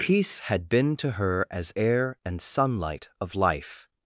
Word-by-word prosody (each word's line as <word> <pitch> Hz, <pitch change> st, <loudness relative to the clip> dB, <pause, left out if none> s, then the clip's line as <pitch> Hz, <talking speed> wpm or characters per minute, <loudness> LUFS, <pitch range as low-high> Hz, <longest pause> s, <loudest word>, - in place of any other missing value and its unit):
Peace 195 Hz, +1 st, +2 dB
had 95 Hz, -5 st, -1 dB
been 135 Hz, -, +3 dB
to 145 Hz, -1 st, -2 dB
her 95 Hz, -2 st, +1 dB
as 85 Hz, -2 st, -3 dB
air 125 Hz, +3 st, +1 dB
and 90 Hz, -2 st, -6 dB
sunlight 105 Hz, -, 0 dB
of -, -, -7 dB
life. -, -, -1 dB
115 Hz, 165 wpm, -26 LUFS, 90-135 Hz, -, been